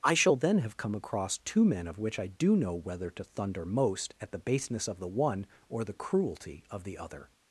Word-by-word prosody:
I 165 - +7
shall 165 - +8
then 165 +10 +4
have 110 - -5
come 105 -3 -3
across 100 -1 -2
two 220 +2 +4
men 115 - +2
of 85 - -10
which 110 +1 -3
I - - -3
do 170 - +4
know 145 - +1
whether 90 +1 -6
to - - -10
thunder 95 -4 -6
most 95 0 +1
at - - -10
the - - -7
baseness 125 -3 -1
of 105 -5 -6
the 90 - -7
one 100 -1 0 0.2
or 115 0 -3
the 105 -2 -8
cruelty 190 - -2
of - - -9
the - - -10
other. - - -13
105 Hz, 230 wpm, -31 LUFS, 95-135 Hz, 0.2 s, shall